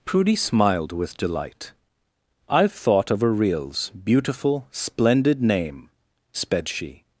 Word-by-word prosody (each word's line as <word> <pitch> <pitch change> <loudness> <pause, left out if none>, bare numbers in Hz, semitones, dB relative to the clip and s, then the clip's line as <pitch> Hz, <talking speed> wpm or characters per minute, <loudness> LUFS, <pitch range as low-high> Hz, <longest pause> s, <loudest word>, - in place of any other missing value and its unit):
Prudy 190 +4 +2
smiled 100 - +2
with 85 0 -6
delight. - - -6 0.8
"I've 200 +2 +4
thought 100 +3 +2
of 105 +1 0
a 115 - +4
reals 95 -11 -1
beautiful, 135 +5 -1
splendid 130 +4 +2
name," 90 - -1 0.4
sped - - -2
she. - - -7
115 Hz, 115 wpm, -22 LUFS, 95-140 Hz, 0.8 s, I've